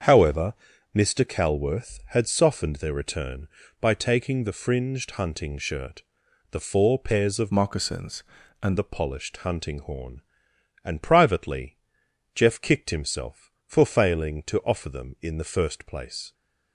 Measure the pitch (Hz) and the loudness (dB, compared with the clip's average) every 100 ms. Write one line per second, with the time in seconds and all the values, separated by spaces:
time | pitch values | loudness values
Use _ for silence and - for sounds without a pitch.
0 | - 131 80 73 92 - _ _ _ 107 | 10 8 8 4 -4 -6 _ _ _ 2
1 | 104 - 127 - 82 73 71 92 - - | 2 2 0 2 2 2 0 -2 -6 -18
2 | - 120 117 - 160 - 78 71 80 71 | -2 -2 0 4 4 4 -6 -4 -4 -4
3 | - - 65 65 78 _ - _ 113 104 | -6 -6 -6 -10 -14 _ -20 _ 0 0
4 | - 120 - 131 107 - - 123 127 131 | 0 0 0 -4 -4 -4 0 0 0 -6
5 | - - 87 76 76 71 - 71 65 - | -8 -4 -4 -4 -8 -6 -6 -8 -8 -14
6 | _ _ _ _ _ 82 - 98 104 131 | _ _ _ _ _ -10 -2 2 4 2
7 | - 107 101 101 107 101 101 95 - 85 | 0 0 0 0 0 2 2 -2 -6 -6
8 | 92 - _ - _ _ 104 87 - - | -10 -14 _ -20 _ _ -2 0 -2 -4
9 | 76 67 - - 90 87 - 73 - 69 | -4 -4 -10 -8 -6 -4 -6 -8 -10 -10
10 | 64 62 _ _ _ _ _ _ - 80 | -12 -16 _ _ _ _ _ _ -8 -8
11 | - 165 151 87 - 67 62 _ _ _ | 4 6 6 2 -4 -8 -8 _ _ _
12 | _ _ _ - 113 - - 160 - 80 | _ _ _ 2 2 2 0 0 0 -6
13 | 73 - 58 _ _ _ _ - - - | -4 -8 -8 _ _ _ _ 2 4 4
14 | 98 82 78 76 - 104 - 113 76 67 | 4 2 -2 -6 -4 -2 0 -2 -4 -10
15 | 62 - 82 80 78 - 80 - - 76 | -12 -8 -6 -6 -4 -2 -2 -4 -12 -12
16 | 62 - - _ _ _ _ | -12 -14 -16 _ _ _ _